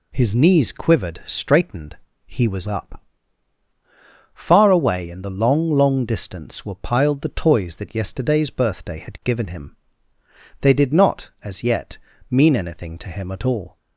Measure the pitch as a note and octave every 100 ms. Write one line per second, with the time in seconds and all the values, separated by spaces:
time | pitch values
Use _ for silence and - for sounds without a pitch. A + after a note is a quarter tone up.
0 | _ - A2+ A2 E3 F3+ A#2 - - D#3+
1 | F#2 D#2+ - - - D3 F3 F2 D2+ -
2 | _ _ _ - A#2 F#2+ G2+ G2+ - -
3 | _ _ _ _ _ _ _ _ _ _
4 | _ _ _ - - F#3 G#3 F3+ C3+ F#2
5 | E2+ F2 G2 F#2+ A2+ D3+ E3 C#3+ C#3 C3+
6 | A2+ G#2+ - F2 D2+ - G#2+ F#2 - A#2+
7 | D3 C#3+ - - D#3+ B2 F2+ - G2+ A2
8 | G#2+ - A#2+ D3+ D3 - A#2+ F2+ - D#2+
9 | - - - A#2+ G2+ F2 C#2+ _ _ _
10 | _ _ _ _ - - C3+ C3 C#3 D#3
11 | G3 - - _ G#2 F#2+ A#2 G#2 - -
12 | _ _ - B2+ D#3 B2 E2+ E2+ D#2+ E2
13 | F2+ F#2 F#2 F#2+ B2+ A#2 F2 _ _